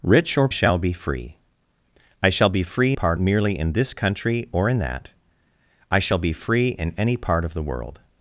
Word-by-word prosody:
Rich 170 -1 +5
or 135 -1 +4
shall 90 - +3
be 90 0 -2
free. 65 -8 -7 0.8
I 95 - +6
shall 100 +2 +4
be 95 0 -1
free 125 +10 +1
part 85 -11 0
merely 100 +1 +1
in 80 0 -2
this 125 +3 +1
country 115 +4 -2
or 90 +5 +1
in 125 0 +1
that; 65 - -6 0.8
I 100 - +5
shall 95 0 +2
be 85 -1 -1
free 115 +9 0
in 85 -8 -5
any 115 +4 0
part 85 -7 -1
of 85 -1 -6
the 80 -2 -5
world. 60 -4 -8
95 Hz, 195 wpm, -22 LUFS, 85-115 Hz, 0.8 s, I